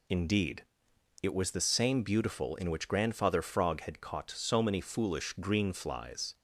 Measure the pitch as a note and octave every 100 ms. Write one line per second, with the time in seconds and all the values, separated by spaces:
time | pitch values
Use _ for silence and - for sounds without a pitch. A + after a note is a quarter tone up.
0 | _ F2+ E2 G#2 D#2 - - _ _ _
1 | _ - F#2+ F#2+ F#2 F2+ - - B2 C3
2 | G2+ G#2+ A2+ - C2 D#2 F2 D#2+ - G2+
3 | A2+ G#2+ G2+ F2 - G#2 F2+ D#2+ - D#2
4 | - D#2 - - - A#2 A2 F#2+ - -
5 | G#2+ D2+ - - F2+ G#2+ G2 F2+ D#2 B1
6 | A#1+ B1 - -